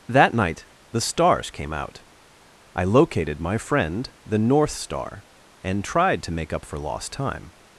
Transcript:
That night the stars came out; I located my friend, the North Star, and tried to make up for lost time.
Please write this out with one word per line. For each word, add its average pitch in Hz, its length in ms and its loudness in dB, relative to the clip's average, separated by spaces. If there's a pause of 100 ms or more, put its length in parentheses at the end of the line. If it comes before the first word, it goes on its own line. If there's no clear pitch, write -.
That 139 280 4
night 98 320 0 (260)
the 117 100 0
stars 165 480 2
came 73 220 -8
out; 71 320 -8 (720)
I 90 100 0
located 92 560 4
my 87 180 -2
friend, 107 540 -2 (140)
the 107 120 0
North 139 340 4
Star, - 540 -8 (360)
and 98 220 -2
tried 170 400 0
to 85 80 -8
make 82 220 -4
up 80 120 -6
for - 140 -8
lost 71 320 -6
time. 104 420 -8 (240)